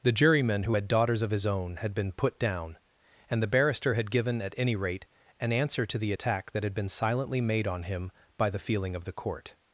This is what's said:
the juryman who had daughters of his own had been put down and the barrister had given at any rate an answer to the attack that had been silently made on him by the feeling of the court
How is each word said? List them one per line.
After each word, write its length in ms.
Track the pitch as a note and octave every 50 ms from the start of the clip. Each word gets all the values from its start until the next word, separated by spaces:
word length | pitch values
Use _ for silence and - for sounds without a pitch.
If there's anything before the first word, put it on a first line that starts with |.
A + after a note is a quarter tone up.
| -
the 80 | B2+
juryman 540 | A#2 G#2 C#3+ D#3+ D#3+ D3 C3 A#2 G#2 G#2 G2+
who 120 | A2+
had 140 | A2+ G#2 G2+
daughters 360 | F#2+ A2+ A2 A#2 A#2 A#2 G#2+
of 80 | A2+ G2+
his 160 | G#2+ G#2 G2
own 300 | G#2 G2+ F#2+ F2+ F2 F2
had 180 | - - G#2+ G2
been 180 | G#2 G2 G2
put 260 | F2+ - - C3 - _
down 380 | B2 A2 F#2+ F2 E2 E2 E2 - _ _ _ _ _ _ _ _ _ _
and 100 | A#2+ A2+
the 60 | A2
barrister 480 | G#2 B2+ B2+ C#3+ D3+ B2 - - C#3 A2+
had 160 | A#2 A2 G2+
given 300 | A2 B2 A2+ B2 A#2+ A#2
at 140 | G2 G2+ -
any 180 | - B2+ B2 A2+
rate 320 | G2 G2 F2+ F2+ G2 - _ _ _ _ _ _ _
an 100 | A#2 A#2
answer 360 | A#2 A#2+ D3 D3 - - A#2
to 120 | - - A2+
the 140 | A2 G#2
attack 400 | G2+ - - B2 G#2 F#2+ - -
that 120 | - G#2+ G2+
had 120 | G#2 G2
been 140 | A2+ G2+ G2
silently 520 | - - A2+ A2 A#2+ B2+ C3+ - C3 B2+
made 260 | A#2+ A2+ A2 A2 G#2
on 160 | G2+ F2+ F2 E2+
him 280 | F2+ G2 F2 F#2 F#2 _ _ - _ _
by 120 | - A2+ G#2
the 100 | F#2+ F#2+
feeling 360 | - - A2 G2+ F#2+ F#2 F2+
of 100 | F2 F2
the 80 | - -
court 420 | - - G#2+ E2 C#2+ _ - - _ _ _